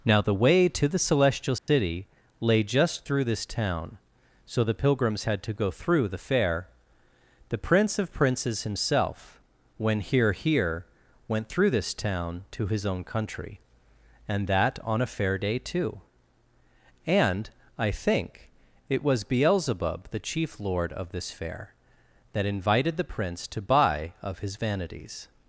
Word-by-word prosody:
Now 105 -2 +6
the 105 - +1
way 150 - +7
to 150 -4 +1
the 185 +6 -1
Celestial 140 -5 +3
City 100 - 0 0.3
lay 115 -1 +4
just 135 +10 +2
through 140 -2 +1
this 115 -3 -1
town, 90 -7 -4 0.5
so 115 - +1
the 115 0 0
pilgrims 120 -6 +1
had 105 -4 -1
to 110 - -4
go 100 -2 -1
through 155 - +1
the - - -7
fair. 90 -10 0 0.8
The - - -2
Prince 200 +5 +3
of 195 -4 -2
princes 125 -6 +1
Himself, 105 -4 -1 0.3
when 110 -1 0
here 115 -1 +3
here, 90 - 0 0.4
went 110 0 -3
through 200 +2 +3
this - - 0
town 90 -3 -4
to 110 - -4
his 105 -2 -2
own 90 -2 -3
country, 105 -2 -6 0.7
and 100 -2 -2
that 95 -1 +2
on 110 +2 0
a - - +2
fair 95 -3 -1
day 105 +5 -1
too. 140 - -4 1.1
And, 105 +4 +2 0.3
I 105 -3 +1
think, - - -2 0.4
it 135 +1 -1
was 130 -7 +2
Beelzebub 125 - +1
the 110 - -4
chief 160 -6 -4
lord 90 -4 -2
of 90 -3 -8
this 90 -1 -6
fair - - -9 0.6
that 100 -2 -1
invited 105 - +2
the 180 - -1
Prince 90 - -6
to 110 - -7
buy 80 -2 +3
of 95 -3 -7
his 100 -1 -6
vanities. 100 -7 -6
110 Hz, 155 wpm, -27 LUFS, 95-130 Hz, 1.1 s, way